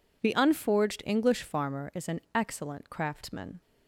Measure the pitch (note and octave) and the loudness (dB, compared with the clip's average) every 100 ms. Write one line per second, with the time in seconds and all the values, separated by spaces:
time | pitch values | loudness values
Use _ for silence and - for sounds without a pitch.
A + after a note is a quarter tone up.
0 | _ _ A3 - C#4 D#4 - G#3 G#3+ - | _ _ 2 6 4 4 2 2 2 -2
1 | - G#3+ A#3 A#3+ - D3+ C#3+ C#3 C#3+ F3+ | -2 2 4 2 -2 -2 -2 -4 -8 -8
2 | E3 E3 _ A3+ G#3+ - D3 C#3+ - - | -6 -6 _ -2 -2 -6 -10 -10 -12 -4
3 | D#3 D3 - - F2+ F3+ _ _ | -4 -4 -10 -10 -10 -14 _ _